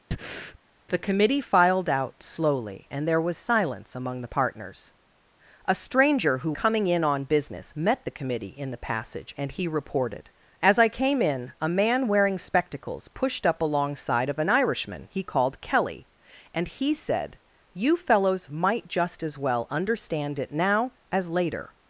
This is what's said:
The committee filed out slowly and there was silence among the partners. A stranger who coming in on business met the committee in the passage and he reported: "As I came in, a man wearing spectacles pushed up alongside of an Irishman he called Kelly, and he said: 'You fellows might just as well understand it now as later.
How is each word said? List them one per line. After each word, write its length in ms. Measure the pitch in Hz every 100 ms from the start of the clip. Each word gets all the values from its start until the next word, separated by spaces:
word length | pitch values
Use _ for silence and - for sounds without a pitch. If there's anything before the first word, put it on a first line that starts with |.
| _ - - - - - _ _ _
The 80 | 175
committee 420 | - 196 214 285
filed 480 | - 185 180 185 175
out 320 | 135 131 -
slowly 640 | - - 156 139 107 95 -
and 180 | 139 156
there 140 | 165
was 160 | 165 170
silence 560 | - 233 165 104 -
among 280 | 127 127 127
the 120 | 120
partners. 580 | 147 123 110 95 - - _ _ _ _ _ - - -
A 100 | 185
stranger 640 | - 254 285 277 160 131
who 140 | 160
coming 360 | 147 220 220 190
in 160 | 175
on 220 | 156 139
business 500 | 135 151 143 87 -
met 300 | 147 175 269
the 80 | -
committee 420 | - 131 117 101
in 200 | 131 135
the 60 | 127
passage 540 | - 113 117 - - -
and 140 | 139
he 160 | - 170
reported: 640 | 156 - 139 123 - - _ _ _
"As 200 | 185 208
I 80 | 226
came 340 | - 269 277
in, 300 | 175 131 127 -
a 60 | 160
man 400 | 180 214 254 247
wearing 280 | 202 196 190
spectacles 720 | - 180 - 139 - 76 -
pushed 400 | - 262 - 185
up 160 | 160
alongside 640 | 160 147 143 143 - 120 131
of 120 | 143
an 100 | 160
Irishman 560 | 247 233 123 - 85 -
he 100 | 190
called 380 | - 139 127 -
Kelly, 480 | - 262 131 76 - _ _ - -
and 140 | 165 175
he 280 | - 277
said: 440 | 302 - 110 73 - _ _ _
'You 240 | 175 247 339
fellows 540 | - 214 190 185 -
might 380 | 151 185 233 -
just 340 | 180 175 -
as 160 | 160 143
well 300 | 135 120 117
understand 680 | 147 196 226 - 156 143 143
it 100 | 123
now 440 | 147 190 208 254 _ _
as 180 | 190 175
later. 460 | 170 175 104 - _